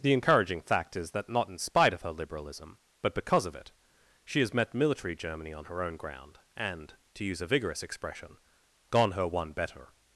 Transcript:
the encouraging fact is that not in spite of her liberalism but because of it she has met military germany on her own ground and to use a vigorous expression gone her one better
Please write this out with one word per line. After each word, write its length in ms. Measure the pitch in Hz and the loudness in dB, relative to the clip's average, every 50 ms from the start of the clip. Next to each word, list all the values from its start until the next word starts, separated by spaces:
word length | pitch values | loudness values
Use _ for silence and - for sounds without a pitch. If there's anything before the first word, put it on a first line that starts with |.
the 120 | 135 139 139 | 6 6 4
encouraging 480 | 127 - - 156 123 98 87 92 80 | 6 6 6 6 6 6 4 -2 -4
fact 340 | - - 110 90 85 - - | 0 0 0 0 0 -2 -6
is 160 | 95 85 82 | -6 -6 -4
that 180 | - 104 101 - | -4 -6 -6 0
not 180 | 117 120 110 | 0 0 0
in 120 | - 92 87 | 0 -4 -8
spite 340 | - - _ 170 165 123 92 | -8 2 _ 6 6 6 4
of 80 | 85 | 0
her 100 | - 87 | -6 -8
liberalism 680 | 80 80 80 - 80 76 73 73 71 - 80 80 87 _ _ _ _ _ - | -6 -6 -6 -6 -6 -8 -8 -10 -12 -12 -14 -16 -18 _ _ _ _ _ -2
but 100 | 104 - | -2 -2
because 320 | 101 - - 185 170 95 | -2 0 2 2 2 2
of 100 | 87 71 | 0 -8
it 160 | 69 - - _ _ _ _ _ _ _ _ _ _ _ | -10 -16 -18 _ _ _ _ _ _ _ _ _ _ _
she 140 | - - 147 | -2 2 2
has 140 | 127 104 - | 2 2 2
met 200 | 120 113 - - | 0 0 0 0
military 420 | 120 147 151 135 - - 92 85 | 0 2 2 0 -2 -4 -6 -6
germany 380 | - - 82 80 80 78 78 78 | -6 -6 -8 -6 -6 -8 -10 -10
on 120 | 78 78 | -12 -12
her 180 | - 87 87 90 | -8 -4 -4 -4
own 120 | 85 82 | -4 -4
ground 440 | 78 - 78 69 65 67 78 - - _ _ _ | -6 -10 -10 -10 -12 -16 -20 -20 -20 _ _ _
and 380 | - 113 98 90 80 76 73 - _ _ _ _ | -6 -6 -6 -6 -8 -12 -14 -18 _ _ _ _
to 100 | - 107 | -6 -4
use 180 | 95 90 82 | -4 -4 -4
a 60 | 87 | 0
vigorous 360 | 82 131 147 113 87 76 - - | 0 0 0 0 -2 -4 -6 -8
expression 540 | - - - - 80 - - - 76 - _ _ _ _ _ _ _ _ _ _ _ | -10 -10 -10 -8 -10 -10 -10 -16 -16 -18 _ _ _ _ _ _ _ _ _ _ _
gone 220 | - 117 117 101 | 4 4 4 4
her 160 | 90 95 92 | 4 0 0
one 260 | 85 85 87 82 78 73 | 0 0 -2 -2 -2 -2
better 400 | - 85 - - 67 64 - _ _ _ _ _ | -4 -4 -4 -4 -16 -20 -20 _ _ _ _ _